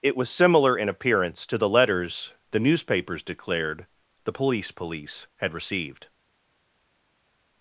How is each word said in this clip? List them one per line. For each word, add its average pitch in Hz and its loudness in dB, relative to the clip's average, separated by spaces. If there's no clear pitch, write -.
It 135 2
was 127 -2
similar 156 6
in 104 -2
appearance 95 -2
to 120 -4
the 107 2
letters 98 2
the 110 0
newspapers 110 0
declared 82 -6
the 104 -2
police 127 -2
police 82 -10
had 90 -4
received. 87 -8